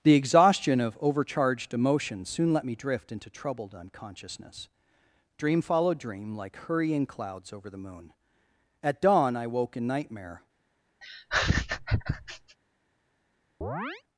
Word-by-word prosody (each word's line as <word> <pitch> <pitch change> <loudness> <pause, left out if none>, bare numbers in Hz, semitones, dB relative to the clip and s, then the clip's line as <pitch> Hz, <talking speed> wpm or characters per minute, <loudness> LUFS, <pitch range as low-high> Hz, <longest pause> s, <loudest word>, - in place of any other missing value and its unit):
The 155 - +9
exhaustion 145 -1 +6
of 115 -2 -3
overcharged 140 -5 0
emotion 120 -6 0
soon 165 - 0
let 155 -4 +1
me 125 -2 -5
drift 125 +1 -5
into 110 0 -11
troubled 115 -3 -9
unconsciousness. 90 0 -14 0.7
Dream 155 +2 +1
followed 170 -1 +1
dream 110 -4 -10
like 95 -2 -11
hurrying 160 -4 -1
clouds 95 -6 -11
over 105 0 -14
the 100 - -17
moon. 90 -4 -16 0.7
At 145 -1 -2
dawn 185 -10 +5
I 120 0 -5
woke 120 +1 -3
in 120 -2 -4
nightmare. 110 - -7
125 Hz, 115 wpm, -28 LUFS, 105-150 Hz, 0.7 s, The